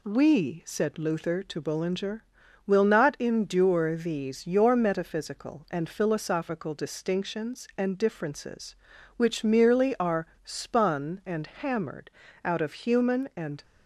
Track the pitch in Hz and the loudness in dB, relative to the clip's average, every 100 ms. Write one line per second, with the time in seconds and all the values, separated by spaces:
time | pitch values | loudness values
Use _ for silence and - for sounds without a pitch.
0 | 208 220 302 285 139 165 - - 156 - | -2 4 6 6 2 -6 -12 -4 -4 -2
1 | 156 156 175 175 196 175 151 156 170 180 | -4 -2 -2 -4 -6 -8 -4 -2 -2 -4
2 | 196 220 _ _ _ _ - 196 202 208 | -6 -8 _ _ _ _ 2 4 6 6
3 | 277 - 240 226 196 180 185 170 160 165 | 4 2 0 0 0 2 4 4 0 -2
4 | 170 147 135 135 170 190 226 247 220 185 | -4 -4 -6 -8 0 4 6 6 2 0
5 | 170 160 - 143 - 139 156 175 160 - | -4 -6 -6 -12 -12 -14 -8 -6 -6 0
6 | 214 214 - 175 170 160 160 143 147 - | 0 0 0 -4 -4 -8 -8 -6 -8 -6
7 | - 190 196 220 226 254 - - 196 185 | -2 -2 -2 -8 -10 -10 -12 -4 -4 0
8 | 220 - 160 147 - - - _ _ - | -2 -2 -10 -8 -14 -14 -16 _ _ -20
9 | - - 233 - 214 226 226 254 262 - | -20 -2 0 0 2 4 6 4 2 0
10 | 175 165 165 _ - - - 240 202 143 | -2 -2 -6 _ -14 -14 -2 2 2 0
11 | 143 185 - 165 151 - 285 240 139 135 | -4 -8 -8 -8 -8 -8 -4 -4 -6 -10
12 | - _ - _ - 170 151 - - 240 | -18 _ -20 _ -4 -2 -2 -4 0 2
13 | 247 247 269 - 156 143 _ _ | 2 0 -4 -8 -8 -8 _ _